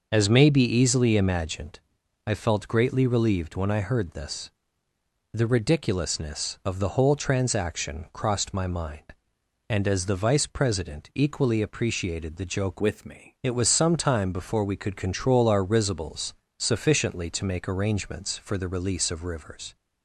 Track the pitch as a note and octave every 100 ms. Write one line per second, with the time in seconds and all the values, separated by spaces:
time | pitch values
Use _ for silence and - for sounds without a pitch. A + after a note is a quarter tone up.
0 | _ G#2+ G2+ A#2+ D3+ C#3 A#2+ A#2 B2+ B2+
1 | A#2+ G#2+ F#2+ F2+ E2+ - D#2 - _ _
2 | _ _ - G#2 - G#2+ - A2+ B2 B2+
3 | C3 A#2+ A2+ F#2 D#2+ F#2 G2 G#2+ F#2+ B2+
4 | E2+ - C#2 - - _ _ _ _ _
5 | _ _ _ G#2+ A2+ B2 G#2+ D#3+ - F#2
6 | D#2 - D#2 D2 - - G2+ F#2 G2 -
7 | C3+ D3 - C3 B2+ A2 E2+ - - D2+
8 | E2 - A2 G2+ - G2+ F#2 F2 D#2+ D2+
9 | - - _ _ _ _ _ G#2 G2 G2
10 | F2+ F#2+ A2 D3 - - C3 F#2+ F2+ D2+
11 | - - D3 - C3+ A2 G#2 - A#2 -
12 | G2 E2 D#2+ E2 F2 - G2 - G#2 -
13 | - - - _ C3+ A#2+ A2+ - E3 E3
14 | D#3 A#2+ F#2+ F2+ - A2+ G2+ F#2+ G#2 G2
15 | F#2 F2 C3 B2+ A2+ G2+ F#2 A2+ G2 E2
16 | D2+ - - - _ _ - A#2 - C#3+
17 | G#2+ F2 E2+ - G2 F2+ - F#2+ G#2 G#2
18 | - D2+ G2 - - G2 F2+ F2+ F#2 F2+
19 | - E2 F2 D#2+ - - - _ _ _